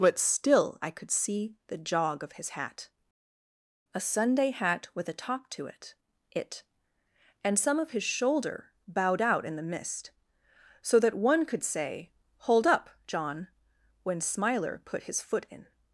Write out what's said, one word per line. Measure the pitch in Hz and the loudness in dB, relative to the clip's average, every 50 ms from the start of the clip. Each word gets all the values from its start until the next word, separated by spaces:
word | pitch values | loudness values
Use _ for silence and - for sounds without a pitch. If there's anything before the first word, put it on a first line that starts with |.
But | 185 180 175 | 6 6 4
still | - - - - - - 269 285 214 147 - - - | 4 0 0 0 2 4 6 6 6 6 2 -4 -8
I | - 160 | -8 -8
could | - - 170 - | -8 -12 -8 -4
see | - - - - 202 208 208 220 214 _ _ | -2 -2 -2 -2 -2 -4 -4 -6 -10 _ _
the | - - | -10 -10
jog | 165 160 - 180 165 165 156 151 143 151 | -10 -4 -2 0 2 2 0 -2 -4 -8
of | 143 - - | -12 -12 -12
his | - - - | -12 -10 -8
hat | - 139 - - - - - _ _ _ _ _ _ _ _ _ _ _ _ _ _ _ _ _ _ _ _ _ | -8 -8 -8 -10 -16 -20 -20 _ _ _ _ _ _ _ _ _ _ _ _ _ _ _ _ _ _ _ _ _
a | 208 | -6
Sunday | - - - 214 220 247 254 269 269 269 | -4 -2 0 2 2 4 4 4 2 2
hat | 254 - 208 175 170 - - - _ | 0 0 0 0 0 0 -4 -8 _
with | 175 170 - | -6 -6 -6
a | 160 - | -8 -8
top | - - 254 262 262 _ | -6 -6 -6 -6 -6 _
to | - - 143 | -10 -10 -10
it | - - _ - - - _ _ _ _ _ _ _ | -10 -10 _ -20 -20 -20 _ _ _ _ _ _ _
it | _ 160 - _ - - _ _ _ _ _ _ _ _ _ _ _ _ _ _ _ _ - | _ -6 -6 _ -12 -18 _ _ _ _ _ _ _ _ _ _ _ _ _ _ _ _ -2
and | 202 202 202 | 0 0 2
some | - 285 285 311 | 2 2 2 0
of | 320 311 | 0 -2
his | - 214 190 | -4 -4 -4
shoulder | - - - 247 254 302 311 220 165 - - - _ _ _ _ | -2 -4 0 0 2 2 0 -2 -4 -8 -10 -14 _ _ _ _
bowed | - 165 196 185 185 185 180 | -6 -2 0 2 2 2 2
out | 220 233 202 151 - | 2 2 2 2 0
in | 156 160 | -4 -8
the | 151 160 165 | -6 -6 -6
mist, | 175 - - - - - - - _ _ _ _ _ _ _ _ _ - - - - _ | -6 -8 -8 -10 -10 -10 -12 -16 _ _ _ _ _ _ _ _ _ -20 -20 -20 -20 _
so | - - - 226 | -2 4 4 6
that | 226 233 - 196 202 | 6 4 2 2 4
one | 247 302 330 311 | 4 4 4 4
could | - 247 196 - | 0 -2 -4 -4
say | - - 165 147 135 - - 170 _ _ _ _ _ _ | -4 -2 -2 -4 -4 -6 -10 -12 _ _ _ _ _ _
'Hold | _ - - 233 226 226 | _ 2 4 4 6 6
up, | 339 339 - - - - _ _ | 6 4 4 0 -10 -20 _ _
John,' | - - 170 156 147 147 160 180 - _ _ _ _ _ _ _ _ _ _ _ | -6 -4 -4 -4 -4 -6 -8 -10 -14 _ _ _ _ _ _ _ _ _ _ _
when | 185 180 170 | -4 -4 -2
Smiler | - - - - 196 226 262 233 165 - - - _ | -4 -4 -2 0 0 0 0 0 -2 -4 -6 -8 _
put | - - 180 - | -8 -8 -6 -6
his | - - - | -6 -6 -6
foot | - - - 214 - _ | -4 -2 -4 -4 -4 _
in. | - 156 160 _ _ _ _ _ | -18 -20 -20 _ _ _ _ _